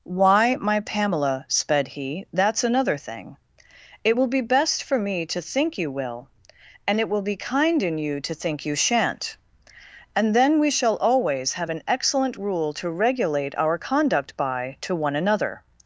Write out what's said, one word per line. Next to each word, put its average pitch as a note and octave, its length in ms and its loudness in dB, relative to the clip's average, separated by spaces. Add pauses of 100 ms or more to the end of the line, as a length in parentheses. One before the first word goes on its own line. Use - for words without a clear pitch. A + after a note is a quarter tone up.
Why, G3 520 4
my G#3 240 0
Pamela, F3 680 -2
sped - 420 0
he, C#3 440 -8
that's G3 300 0
another A#3+ 340 0
thing: A2+ 400 -14 (680)
It A3+ 140 2
will B3+ 120 2
be C4 120 0
best C4 420 2
for C4+ 160 0
me G3 280 -2
to E3+ 160 -6
think D#4 360 -2
you D#3 140 -2
will; C3 380 -6 (580)
and G#3 140 2
it F3+ 80 -2
will G#3 100 0
be G3 160 -2
kind C#4+ 480 2
in D#3+ 140 0
you D3 240 -2
to - 120 -8
think D3+ 300 -4
you D3 120 -2
shan't; F#3+ 600 0 (800)
and G#3+ 180 2
then C#4 240 6
we D4+ 120 4
shall A3+ 260 2
always E3+ 560 2
have E3+ 180 -4
an D#3+ 200 -4
excellent C4 480 0
rule F3 400 -2
to F3 160 -4
regulate E3 680 0
our D#3+ 220 2
conduct C4 580 0
by C3 460 -4
to - 120 -4
one D3+ 220 -2
another. E3+ 460 0 (240)